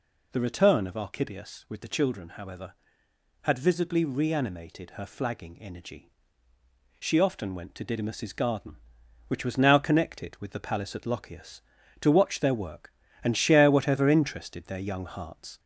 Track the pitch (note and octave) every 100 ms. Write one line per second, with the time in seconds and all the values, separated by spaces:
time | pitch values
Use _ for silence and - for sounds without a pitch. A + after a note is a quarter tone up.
0 | _ _ _ B2+ A#2+ - G3+ C#3 F#2+ G#2
1 | G2+ - C#3 F#2+ F2+ - _ G#2+ A#2 -
2 | C3+ A2 E2+ - F#2+ F2+ F2+ _ _ _
3 | _ _ _ _ - B2+ D#3 E3+ E3+ E3+
4 | D#3 C3 D#3 D#3 A#2 F2 E2+ - F2 -
5 | G2 - B2+ A#2 E2+ E2+ G2+ F2 - D2+
6 | _ _ _ _ _ _ _ _ _ _
7 | - D#3+ F#3 - G2+ F2+ E2+ - G#2+ A2+
8 | G#2 - G#2+ - B2 G#2+ - - - -
9 | - _ - C3+ B2 B2 C3+ C#3+ - D3+
10 | E3 - F2 - G2+ G2+ - G#2 G2+ G#2+
11 | A#2 A#2+ - - - - _ _ _ _
12 | D3+ D#3+ G3 - C#3 A#2+ F2 D2+ - _
13 | _ _ A#2+ A2+ - D3+ D3 C#3 C#3+ C3+
14 | C#3 D#3 C#3+ - - - - F#2+ G2 F#2
15 | F2+ - D#2+ - - -